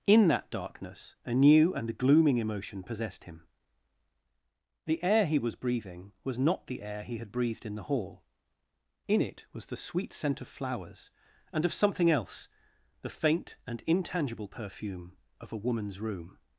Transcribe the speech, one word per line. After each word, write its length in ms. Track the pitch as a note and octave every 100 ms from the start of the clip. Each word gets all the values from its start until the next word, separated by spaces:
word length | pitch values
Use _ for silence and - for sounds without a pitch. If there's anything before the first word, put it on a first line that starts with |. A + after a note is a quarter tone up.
| -
In 200 | A3+ F#3+
that 200 | B2 -
darkness 640 | G#2 F2+ - F#2 F#2 - _
a 80 | -
new 420 | B2 C#3 D#3 E3
and 200 | C#3+ A2+
glooming 440 | G#2 B2+ D#3 D#3 B2
emotion 420 | A2 G#2 - G2
possessed 440 | F#2 G#2+ G#2+ -
him. 180 | - D#2+ _ _ _ _ _ _ _ _ _ _ _ _ _ _ -
The 160 | D#3+
air 240 | F3+ A3 E3+
he 100 | D3+
was 180 | A#2
breathing 560 | - B2+ B2 G2 F2 G2+ _
was 160 | C3+ A#2+
not 260 | C#3 F#3
the 160 | - B2
air 220 | G#2 G#2
he 160 | G#2 A#2
had 120 | A2
breathed 360 | A#2+ B2 A2 A2
in 100 | G#2+
the 80 |
hall. 400 | - C3+ F2+ F#2 _ _ _ _ _ _ _ _ -
In 120 | G#3
it 240 | A2 - -
was 140 | A#2+ -
the 100 | A#2+
sweet 380 | - F3 G3
scent 260 | - D3 C#3
of 80 | B2+
flowers, 600 | - C3 A#2+ F2+ - - _ _ _ _
and 140 | - E3+
of 80 |
something 360 | - G3+ F3+ E3+
else 380 | C#3+ F#2 - - _ _ _ _ _
the 80 | A#2
faint 460 | - D#3 E3 - - -
and 160 | A#2 -
intangible 640 | F#3 F3 F3+ C#3 A2 G#2
perfume 680 | - G#2 - G#2+ F2+ F2 - _ _
of 140 | A2
a 80 | A2
woman's 400 | A2+ A#2 G#2 F#2+
room. 400 | A2 F#2+ E2+ - _